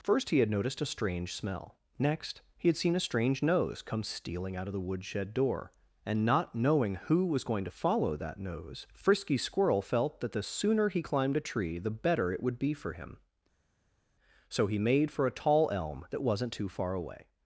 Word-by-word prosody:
First 255 +6 +2
he 150 - +5
had 115 - +5
noticed 110 +7 -1
a - - +1
strange 90 -8 -3
smell. 95 -4 -7 0.2
Next 145 +4 -1 0.2
he - - -1
had 165 -2 +5
seen 175 0 +2
a 180 - +1
strange 130 +4 +1
nose 175 +4 +2
come 110 -1 -4
stealing 95 -1 -6
out 90 +1 -5
of 100 - -6
the 100 - -3
woodshed 95 +2 -5
door. 130 +2 0 0.3
And 110 +1 +1
not 150 +4 +3
knowing 120 -4 +3
who 165 - +2
was 145 -6 0
going 110 -5 -1
to 90 - -7
follow 80 - +1
that 80 +4 -8
nose, 95 -4 -9
Frisky 195 -7 +3
Squirrel 125 - +2
felt 120 +8 -1
that 120 -4 -4
the 105 - -2
sooner 210 - +2
he 175 -2 -1
climbed 140 -3 +1
a - - +1
tree 105 - -3
the 100 +5 -3
better 110 - +1
it - - -4
would 125 0 -1
be 140 +4 0
for 145 - -7
him. - - -14 1.3
So - - +1
he 105 0 -1
made 135 +8 +4
for 145 -2 0
a 125 - +1
tall 155 0 +4
elm 80 -8 -5
that - - -4
wasn't 115 +3 0
too 100 -3 -4
far 95 0 -3
away. 90 -2 -8
120 Hz, 205 wpm, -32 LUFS, 95-150 Hz, 1.3 s, he